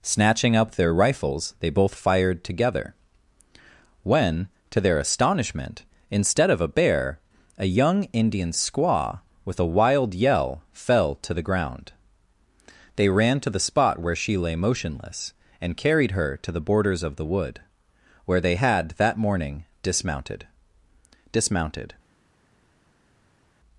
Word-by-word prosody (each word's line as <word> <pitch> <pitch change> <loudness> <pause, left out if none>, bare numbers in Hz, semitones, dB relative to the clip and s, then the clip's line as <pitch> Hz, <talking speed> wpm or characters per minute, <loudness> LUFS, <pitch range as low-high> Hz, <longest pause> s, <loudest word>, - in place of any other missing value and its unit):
Snatching 110 +2 +3
up 110 0 +2
their 85 -3 +2
rifles, - - +1
they 85 - -1
both 95 +5 +2
fired 95 -2 +1
together; 120 +7 -2 1.1
when, 85 +3 +1 0.2
to - - +1
their - - +3
astonishment, 65 - -1 0.2
instead 100 -1 +3
of - - +3
a - - 0
bear, 70 +4 +1 0.4
a 95 - -1
young 155 - +3
Indian 110 - -1
squaw, 85 - 0 0.3
with - - -8
a 85 -2 +1
wild 115 +2 +3
yell, 130 +9 +1
fell 70 - +2
to - - -8
the - - -4
ground. 85 -10 -4 1.0
They 100 -1 +3
ran 115 +8 +3
to - - -3
the - - -3
spot - - +2
where 85 0 -2
she 105 +2 -1
lay 85 -2 -2
motionless, 85 - -4 0.3
and 85 -1 -5
carried 150 -5 +3
her 95 -8 -2
to - - -9
the 85 - -5
borders 100 0 +1
of 80 -4 -5
the 80 - -7
wood, 85 -5 -4 0.6
where 90 0 +1
they 90 -1 +2
had 90 -6 +1
that 105 +5 +1
morning 85 -8 -3 0.2
dismounted - - -3 0.8
dismounted. 85 -8 -2
95 Hz, 135 wpm, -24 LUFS, 85-110 Hz, 1.1 s, Snatching